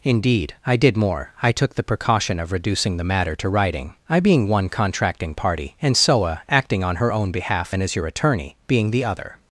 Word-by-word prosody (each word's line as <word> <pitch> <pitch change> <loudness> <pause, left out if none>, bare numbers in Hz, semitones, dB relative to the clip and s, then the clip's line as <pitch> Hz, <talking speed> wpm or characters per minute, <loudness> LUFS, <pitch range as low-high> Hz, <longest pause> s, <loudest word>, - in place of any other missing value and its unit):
Indeed, 120 -4 +1
I 125 -1 +3
did 125 -3 +4
more, 100 -5 -1
I - - +5
took - - -1
the - - -2
precaution - - 0
of 85 +2 -7
reducing 95 0 -1
the 85 - -5
matter 90 -3 -1
to 95 - -4
writing, 100 -3 -1 0.2
I 165 +1 +4
being 180 - +4
one 105 -3 +1
contracting 95 -5 -2
party, 80 -5 -4
and 140 -4 +1
Soa, 85 -7 +4
acting 135 -8 +2
on 90 -1 -2
her 120 +2 0
own 105 -4 -2
behalf 90 +1 -3
and 95 0 -1
as 95 - -3
your - - -2
attorney, - - -1
being 110 -4 +2
the 125 +2 +1
other." 120 - -6
100 Hz, 210 wpm, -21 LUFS, 90-120 Hz, 0.2 s, I